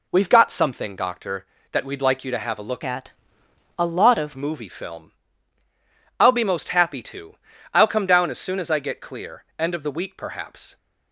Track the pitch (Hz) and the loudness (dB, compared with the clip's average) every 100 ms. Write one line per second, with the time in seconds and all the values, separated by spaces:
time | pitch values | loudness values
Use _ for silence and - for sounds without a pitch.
0 | _ 180 196 233 220 - 151 - 107 95 | _ 0 6 6 6 2 -2 -2 -8 -4
1 | 92 87 101 98 _ _ _ - 131 139 | -6 -6 -8 -8 _ _ _ -4 -4 0
2 | 135 131 131 120 113 107 104 123 135 127 | 2 0 -2 -6 -4 -6 -6 -6 -4 -6
3 | - _ _ _ _ _ _ - 170 170 | -10 _ _ _ _ _ _ -4 -2 4
4 | 220 233 151 135 143 151 107 - 92 82 | 4 4 -2 -6 -6 -6 -12 -10 -10 -10
5 | 80 _ _ _ _ _ _ _ _ _ | -16 _ _ _ _ _ _ _ _ _
6 | _ _ 233 240 214 180 - 180 170 131 | _ _ 4 4 0 -2 0 0 0 -2
7 | - 95 82 _ _ - - 170 214 214 | -10 -14 -14 _ _ -20 -2 2 4 2
8 | 185 180 170 123 - 190 165 151 135 - | 4 2 2 -4 -6 -6 -2 -2 -2 -8
9 | - 127 87 80 _ - 165 170 143 139 | -10 -12 -12 -14 _ -4 -4 -2 -4 -4
10 | 190 - 107 98 78 - - - _ _ | -8 -8 -10 -10 -12 -14 -18 -18 _ _
11 | _ | _